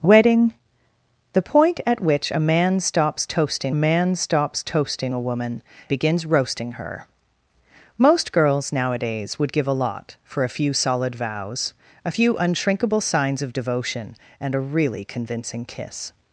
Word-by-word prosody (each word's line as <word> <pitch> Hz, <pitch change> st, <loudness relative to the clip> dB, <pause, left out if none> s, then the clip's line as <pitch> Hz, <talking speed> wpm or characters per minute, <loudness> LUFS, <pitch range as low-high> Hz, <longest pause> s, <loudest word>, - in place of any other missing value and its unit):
WEDDING: 230 Hz, +4 st, +7 dB, 0.8 s
The 190 Hz, -1 st, +3 dB
point 315 Hz, -, +4 dB
at 240 Hz, -1 st, +2 dB
which 150 Hz, -6 st, +1 dB
a -, -, 0 dB
man 170 Hz, +4 st, +3 dB
stops 160 Hz, -4 st, +1 dB
toasting 145 Hz, -3 st, -1 dB
man 165 Hz, +4 st, +2 dB
stops 150 Hz, -4 st, 0 dB
toasting 135 Hz, -4 st, -2 dB
a 125 Hz, -, -3 dB
woman 120 Hz, -1 st, -4 dB, 0.3 s
begins 155 Hz, +4 st, 0 dB
roasting 130 Hz, -6 st, 0 dB
her. 120 Hz, -, -10 dB, 0.9 s
Most 295 Hz, +8 st, +5 dB
girls, 140 Hz, -4 st, +3 dB
nowadays, 120 Hz, -6 st, -3 dB
would 145 Hz, -3 st, -1 dB
give 150 Hz, -3 st, +1 dB
a 135 Hz, -, +1 dB
lot 130 Hz, -2 st, -4 dB
for 135 Hz, -, -2 dB
a 125 Hz, -, -2 dB
few 145 Hz, 0 st, -1 dB
solid 125 Hz, -1 st, 0 dB
vows, 110 Hz, 0 st, -4 dB, 0.3 s
a 175 Hz, -, -3 dB
few 230 Hz, +6 st, +3 dB
unshrinkable 195 Hz, +5 st, +1 dB
signs 140 Hz, -7 st, 0 dB
of 125 Hz, -3 st, -7 dB
devotion 125 Hz, -3 st, -4 dB, 0.2 s
and 135 Hz, -1 st, -3 dB
a -, -, +1 dB
really 140 Hz, -6 st, -1 dB
convincing 120 Hz, +1 st, -7 dB
kiss. -, -, -10 dB
145 Hz, 145 wpm, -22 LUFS, 125-175 Hz, 0.9 s, WEDDING